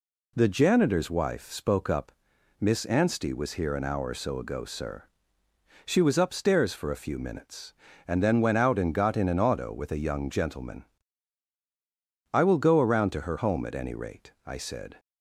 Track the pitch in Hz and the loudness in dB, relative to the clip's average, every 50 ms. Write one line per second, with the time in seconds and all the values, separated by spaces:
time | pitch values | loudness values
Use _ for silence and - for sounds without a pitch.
0 | _ _ _ _ _ _ _ 120 117 107 92 - 139 180 233 247 214 120 98 82 | _ _ _ _ _ _ _ 2 2 2 4 4 4 6 6 4 4 4 2 0
1 | 76 - 85 85 78 64 60 58 - - - - _ - 104 95 - - 85 73 | 0 0 -2 -2 -2 -2 -4 -8 -12 -14 -16 -4 _ 0 0 0 2 0 -2 -2
2 | - _ _ _ _ _ _ _ _ _ _ _ 104 104 113 - - - 110 139 | -2 _ _ _ _ _ _ _ _ _ _ _ 0 0 0 0 -2 -2 0 2
3 | 175 175 - - - 71 65 64 73 - - - 82 73 71 69 67 69 71 71 | 2 0 -2 -4 -6 -6 -4 -4 -6 -6 -4 -4 -4 -2 -2 -4 -4 -4 -4 -4
4 | 65 62 62 - - 73 67 65 60 60 71 64 57 - - - 64 55 50 - | -4 -6 -8 -8 -8 -6 -6 -6 -6 -8 -8 -8 -8 -10 -10 -10 -10 -10 -10 -12
5 | - _ _ _ _ _ _ _ _ _ _ _ _ _ _ - _ - - 190 | -18 _ _ _ _ _ _ _ _ _ _ _ _ _ _ -20 _ 0 2 4
6 | 175 147 131 160 180 180 - - - 202 196 175 123 90 - - - 73 71 - | 4 4 4 4 0 0 -2 -2 0 2 4 4 2 0 -2 -6 -6 -6 -6 -6
7 | - 76 71 64 64 64 60 - - _ - - - - _ _ - - - - | -6 -8 -8 -6 -6 -8 -8 -10 -14 _ -18 -18 -18 -20 _ _ -20 -20 -20 -18
8 | _ - 87 92 95 110 117 117 113 113 107 110 120 131 123 98 90 85 76 101 | _ -2 0 2 4 4 4 4 4 4 4 4 4 2 2 2 0 0 0 2
9 | 101 110 107 110 98 90 85 90 104 127 113 - 62 55 55 64 73 - 80 76 | 0 0 2 0 0 2 2 2 2 2 2 0 -4 -8 -8 -8 -6 -6 -4 -4
10 | 76 78 71 71 71 69 - 101 85 76 - 67 64 60 52 - - _ _ _ | -2 -2 -2 -2 -4 -2 -2 -2 -2 -2 -4 -8 -12 -12 -12 -14 -16 _ _ _
11 | _ _ _ _ _ _ _ _ _ _ _ _ _ _ _ _ _ _ _ _ | _ _ _ _ _ _ _ _ _ _ _ _ _ _ _ _ _ _ _ _
12 | _ _ _ _ _ _ - 123 165 190 190 143 139 160 165 156 131 110 117 110 | _ _ _ _ _ _ 2 2 4 4 4 4 4 6 6 6 4 4 4 2
13 | 107 95 - 76 - 90 80 76 - 107 90 69 58 57 - 67 64 62 58 57 | 2 2 0 -4 -4 -4 -4 -2 0 0 0 0 -2 -4 -6 -6 -6 -6 -8 -8
14 | 58 55 50 - _ - _ _ _ - 67 - - - - 58 50 - - - | -10 -12 -12 -16 _ -20 _ _ _ -12 -10 -10 -10 -10 -10 -10 -12 -14 -18 -20
15 | _ _ _ _ | _ _ _ _